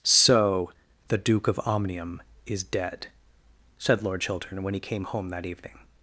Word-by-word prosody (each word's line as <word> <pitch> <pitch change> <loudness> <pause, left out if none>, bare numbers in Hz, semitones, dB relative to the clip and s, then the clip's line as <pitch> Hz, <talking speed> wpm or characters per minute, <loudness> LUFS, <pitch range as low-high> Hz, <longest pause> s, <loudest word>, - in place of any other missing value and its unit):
"So 100 -8 +7 0.4
the - - +1
Duke 105 +1 +1
of - - +1
Omnium 90 -5 -4 0.2
is 100 -5 -3
dead," 95 - -5 0.7
said - - +2
Lord 95 -3 -3
Chiltern 95 0 -5
when 100 0 -3
he 95 - -5
came 105 -4 -6
home 95 -2 -6
that 90 0 -7
evening. 90 0 -12
95 Hz, 160 wpm, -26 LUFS, 90-105 Hz, 0.7 s, So